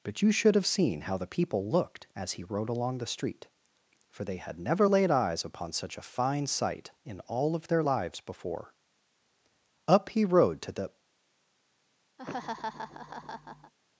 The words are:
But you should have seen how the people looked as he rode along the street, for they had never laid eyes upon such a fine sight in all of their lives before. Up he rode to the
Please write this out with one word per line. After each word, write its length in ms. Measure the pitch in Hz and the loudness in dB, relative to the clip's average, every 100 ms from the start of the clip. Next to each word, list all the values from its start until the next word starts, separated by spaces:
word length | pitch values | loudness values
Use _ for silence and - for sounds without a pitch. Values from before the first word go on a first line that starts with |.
But 180 | - - | -8 2
you 100 | 214 | 4
should 240 | 208 214 | 6 6
have 100 | 202 | 4
seen 360 | 180 - 151 78 | 2 2 2 2
how 160 | - 95 | -2 -4
the 100 | 90 | -2
people 420 | - 175 104 101 | -2 0 0 2
looked 380 | 160 - - - | 0 0 -8 -16
as 180 | 101 92 | -10 -8
he 100 | - | -8
rode 260 | 90 101 110 | -4 -4 -2
along 280 | 120 123 127 | -2 -2 -4
the 100 | 117 | -6
street, 400 | - 123 - - _ _ _ _ _ _ | -4 -6 -6 -20 _ _ _ _ _ _
for 140 | - | -10
they 140 | 98 92 | -8 -6
had 220 | - 80 | -8 -8
never 280 | 90 175 | -2 4
laid 260 | 202 196 190 | 6 6 4
eyes 320 | 139 101 82 | 4 2 -2
upon 300 | - - 85 | -6 -8 -8
such 240 | - 92 - | -8 -8 -12
a 60 | |
fine 440 | - - 127 143 139 | -10 -2 0 0 -2
sight 440 | - 101 82 - _ | -2 -2 -4 -12 _
in 140 | 143 92 | -14 -14
all 340 | - 117 151 | -6 -2 -2
of 120 | 160 - | -2 0
their 160 | 165 | 2
lives 400 | 151 127 87 - | 2 0 -2 -6
before. 540 | - - 90 82 - _ _ _ _ _ _ _ _ _ _ _ - | -14 -8 -6 -6 -10 _ _ _ _ _ _ _ _ _ _ _ 4
Up 220 | 202 202 | 4 4
he 160 | 220 | 0
rode 360 | 208 180 110 76 | 4 6 6 2
to 100 | - | -8
the 220 | 95 98 _ _ _ _ _ _ _ _ _ _ _ _ _ 254 - - 226 220 - 220 - - - - - - 226 - _ _ | -8 -10 _ _ _ _ _ _ _ _ _ _ _ _ _ -10 -10 -8 -8 -8 -8 -14 -14 -14 -14 -12 -14 -16 -20 -20 _ _